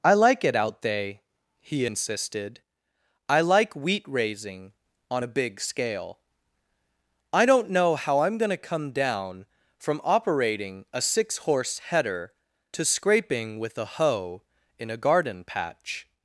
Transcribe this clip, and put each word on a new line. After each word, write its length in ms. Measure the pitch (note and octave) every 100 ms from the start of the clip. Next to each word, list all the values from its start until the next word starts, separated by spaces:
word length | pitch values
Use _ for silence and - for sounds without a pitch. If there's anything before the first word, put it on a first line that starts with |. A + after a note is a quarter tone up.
"I 100 | D#3+
like 300 | G3+ A#3 B3+
it 120 | D#3+
out 260 | A#2 G#2+ -
they," 400 | A2+ G#2 G2+ G2+ _ _ _ _
he 260 | - D3
insisted. 760 | A#2+ G#2 - G#2 - G#2+ G2+ B2 _ _ _ _ _ _ -
"I 120 | D3
like 340 | E3+ G3 A3+
wheat 300 | D3 D3+ G3+ -
raising 680 | C3 A2 G#2 G#2 F#2+ F#2+ _ _ _ _
on 140 | B2+
a 60 | B2
big 320 | B2 A#2+ G2
scale. 600 | - - A#2+ G2 F2 - _ _ _ _ _ _ _ _ _ _ _
I 140 | F3 A#3+
don't 240 | C4 G3
know 260 | F#3 F3 D3+
how 240 | - C#3
I'm 180 | E3+ A3+
going 120 | G#3+
to 80 | F#3
come 340 | - E3 D3
down 540 | C3 C3+ G#2 F#2+ F#2 G2 _ _ _
from 240 | - D3
operating 800 | D3+ G#3+ G#3+ D3 A#2 G#2+ G2 F#2+ -
a 80 | B2
six 380 | - A3+ A3 -
horse 400 | - C#3 B2 -
header 560 | - E3+ A#2+ F2+ F2 _ _ _ _
to 120 | -
scraping 760 | D#3+ - G3+ G#3 F#3 B2 A2 A2
with 200 | A2+ -
a 80 | G#2
hoe 560 | - D#3 A2 F2+ F#2 _ _ _ _
in 120 | A2+
a 80 | A2+
garden 460 | C#3 F3 C#3 F#2
patch." 640 | - G2 E2+ - - - - _